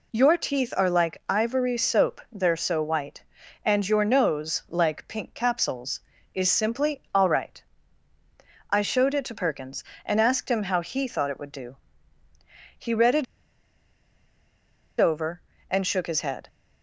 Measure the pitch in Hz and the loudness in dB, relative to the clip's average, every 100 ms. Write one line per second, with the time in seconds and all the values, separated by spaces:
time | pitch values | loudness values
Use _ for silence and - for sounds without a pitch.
0 | _ 220 269 339 - 277 247 - 185 175 | _ 4 4 4 0 -2 0 0 2 2
1 | 165 - - 202 233 262 254 240 - 220 | 0 -2 -2 0 0 0 0 -2 0 2
2 | 156 - - 190 180 165 - 160 156 160 | 2 0 -16 -2 0 0 -2 -2 0 -2
3 | 143 - _ - - - 214 208 190 214 | -4 -16 _ -20 -20 -4 0 0 2 2
4 | 208 262 208 151 156 - - 175 165 151 | 4 4 4 0 -4 -8 -4 0 0 0
5 | - 220 - - 247 233 - 127 123 - | -10 -10 -10 -2 -2 0 -4 -4 -8 -10
6 | _ _ _ 190 185 - 220 233 302 294 | _ _ _ -4 -2 0 -2 0 -2 -2
7 | _ 196 190 147 - - _ _ _ _ | _ 2 4 2 -2 -18 _ _ _ _
8 | _ _ _ _ _ - _ 208 208 254 | _ _ _ _ _ -20 _ -2 0 2
9 | 269 285 262 - 175 139 131 139 - - | 2 0 -6 -4 -2 -2 -10 -12 -16 -16
10 | - 208 226 254 - 226 190 180 170 269 | -2 2 2 0 -2 -2 0 -2 -2 -6
11 | 269 - 143 135 143 139 123 135 _ _ | -4 -2 -4 -4 -10 -10 -12 -16 _ _
12 | _ _ _ - _ - - _ - 220 | _ _ _ -20 _ -20 -20 _ -4 2
13 | 233 294 269 _ _ _ _ _ _ _ | 4 2 -2 _ _ _ _ _ _ _
14 | _ _ _ _ _ _ _ _ _ - | _ _ _ _ _ _ _ _ _ 2
15 | 185 156 160 175 _ _ _ 196 185 190 | 2 2 -4 -6 _ _ _ -2 0 -4
16 | 170 156 151 127 - _ _ _ | -4 -4 -4 -6 -12 _ _ _